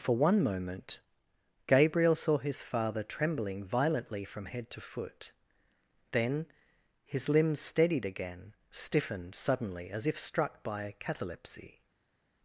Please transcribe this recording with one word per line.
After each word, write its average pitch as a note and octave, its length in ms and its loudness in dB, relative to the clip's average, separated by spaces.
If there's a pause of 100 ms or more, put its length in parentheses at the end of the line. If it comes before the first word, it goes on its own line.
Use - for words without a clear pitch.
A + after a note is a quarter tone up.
For A#2+ 160 2
one F3+ 240 6
moment, F#2+ 580 -2 (680)
Gabriel D#3+ 480 6
saw D3+ 240 2
his C#3 240 -4
father A2 400 -2
trembling G#2+ 600 -2
violently A#2+ 640 0
from G2 220 -8
head A#2 240 -8
to A2 100 -12
foot - 500 -10 (800)
then C3 360 0 (580)
his - 240 -2
limbs D#3 300 4
steadied D#3+ 440 2
again F#2 520 -8 (140)
stiffened F#2+ 640 -2
suddenly, F#2+ 540 -2
as G#2+ 160 -6
if D3+ 120 0
struck - 460 -4
by G#2 360 -6
catalepsy. - 840 -8 (640)